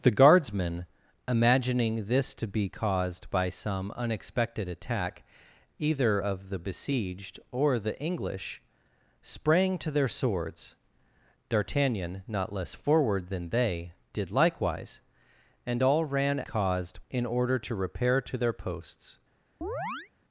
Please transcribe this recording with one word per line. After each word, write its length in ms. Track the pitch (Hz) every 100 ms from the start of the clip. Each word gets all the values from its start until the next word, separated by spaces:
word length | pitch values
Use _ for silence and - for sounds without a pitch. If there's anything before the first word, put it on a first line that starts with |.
The 80 | 127
Guardsmen, 760 | 107 139 180 151 101 87 85 87 _ _ _ -
imagining 760 | 117 117 131 123 123 113 110 101
this 260 | 127 131
to 120 | - 107
be 220 | 107 98
caused 600 | - 107 92 92 90 -
by 200 | 95 92
some 440 | - 107 95 98
unexpected 720 | - 120 110 - - 117 - 90
attack, 540 | 87 - 113 90 - - - - - _ _
either 420 | 156 139 120 101
of 340 | 101 95 95
the 80 | 95
besieged 760 | 92 87 - 135 95 90 98 - -
or 280 | 123 147 123
the 200 | 104 -
English, 640 | 156 170 95 95 - - _ _ _ _ _ _
sprang 560 | - - 151 170 190 185
to 120 | 160
their 160 | 143 135
swords. 680 | - 127 92 82 - - - _ _ _ _ _ _ _
D'Artagnan, 760 | 110 101 143 139 107 87 92 95
not 240 | 107 92
less 220 | 98 87
forward 540 | - - 160 127 98 90
than 200 | 95 87
they, 420 | 117 117 85 85 - _
did 180 | - 95
likewise, 720 | 110 165 - 92 82 98 - _ _ _ _ _ _ -
and 160 | 120
all 220 | 131 151
ran 400 | 156 139 139 143
caused, 600 | - 110 95 92 90 - -
in 160 | 127 120
order 320 | 123 123 127
to 160 | -
repair 440 | 104 92 - 123 131
to 180 | - 120
their 160 | 120
posts. 680 | 113 - 85 - - - - _ _ _ _ 359 539 831 784 - _ _